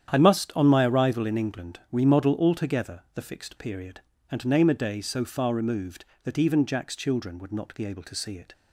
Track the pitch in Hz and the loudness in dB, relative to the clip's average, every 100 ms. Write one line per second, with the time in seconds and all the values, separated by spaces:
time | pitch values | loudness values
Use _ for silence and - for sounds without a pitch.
0 | - 139 180 190 - 165 143 135 123 127 | 0 6 6 6 -4 2 4 6 4 2
1 | 131 117 110 113 107 95 87 - _ 120 | 2 0 -2 -2 -4 -8 -14 -16 _ 2
2 | 135 143 139 - 165 170 143 131 120 87 | 4 6 4 2 2 2 -2 -4 -6 -14
3 | _ - - - - - 120 95 92 92 | _ -14 -12 -14 -16 -12 -10 -10 -12 -16
4 | _ _ _ 123 127 147 165 143 110 104 | _ _ _ -6 0 4 4 2 -4 -6
5 | - 131 120 - 123 117 113 113 92 87 | -8 -6 -6 -4 -2 -2 -2 -4 -8 -14
6 | - _ - - 160 156 135 127 - - | -20 _ -6 -2 2 2 0 -2 -6 -6
7 | 143 123 101 87 95 107 - - 104 95 | -4 -4 -4 -12 -10 -10 -10 -10 -8 -8
8 | - - - 92 87 - _ | -12 -12 -10 -12 -16 -20 _